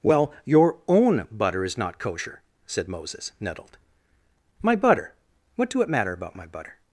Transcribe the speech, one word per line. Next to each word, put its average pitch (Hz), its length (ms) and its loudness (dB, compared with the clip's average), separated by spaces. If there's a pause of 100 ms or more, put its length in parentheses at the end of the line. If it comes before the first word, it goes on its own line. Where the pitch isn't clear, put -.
"Well, 147 300 2 (120)
your 160 320 4 (100)
own 185 440 4
butter 95 320 -2
is 92 140 -4
not 92 220 -6
kosher," - 420 -8 (240)
said 87 240 -6
Moses, 82 520 -12
nettled. - 380 -10 (840)
"My 233 120 2
butter? 220 400 2 (400)
What - 160 -2
do 262 100 -2
it 165 80 0
matter 107 240 0
about 87 220 -10
my 90 120 -16
butter? 80 320 -16 (140)